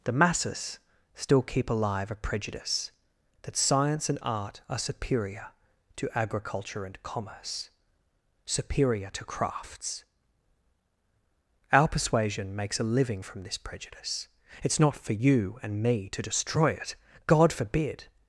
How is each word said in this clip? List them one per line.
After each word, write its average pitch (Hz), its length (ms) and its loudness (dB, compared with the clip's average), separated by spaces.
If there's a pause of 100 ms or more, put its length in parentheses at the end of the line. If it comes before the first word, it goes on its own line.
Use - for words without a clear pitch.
The - 80 -2
masses 151 680 0 (340)
still - 280 4
keep - 280 -2
alive 104 400 0
a 107 60 -6
prejudice - 760 -6 (520)
that - 120 -12
science 147 540 2
and 143 120 0
art 107 480 -4
are 123 100 -4
superior 104 680 -4 (480)
to - 200 -6
agriculture 104 680 -4
and 92 180 -14
commerce, - 680 -8 (760)
superior 117 680 0
to - 120 -10
crafts. - 800 -6 (1700)
Our 143 160 8
persuasion 104 680 0
makes 104 240 -4
a 123 40 0
living 117 380 2
from 92 220 -12
this - 140 -8
prejudice. - 680 -10 (360)
It's - 160 0
not 151 160 6
for - 180 -6
you 110 480 4
and 104 200 -4
me 110 280 2
to - 120 -6
destroy 139 500 2
it. - 240 -8 (320)
God 160 260 8
forbid!" 131 540 -4 (220)